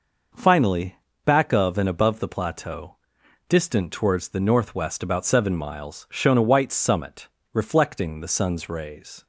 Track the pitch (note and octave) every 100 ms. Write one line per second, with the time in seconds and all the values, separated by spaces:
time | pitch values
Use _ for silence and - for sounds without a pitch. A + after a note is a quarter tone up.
0 | _ _ _ - F#3 F3+ A2 F2 F#2 _
1 | _ _ - D3 D3+ A2+ F#2 F2+ F#2+ E2+
2 | G#2+ A2 F#2+ - F2 - - D#2 E2+ _
3 | _ _ _ _ _ F3 - G#2+ E2+ -
4 | G#2 F#2 - G2 G2 A#2+ A2 F#2 D#2+ -
5 | F2+ F2+ - B2+ G2+ F2 D2 D2+ D2 -
6 | - - C#3 B2 A2 C3+ C3 - - F#2+
7 | C#2+ - - _ _ A2+ G#2 D#3+ C#3+ -
8 | E2+ D#2 E2 - F#2+ E2+ - E2 D2+ D2+
9 | - -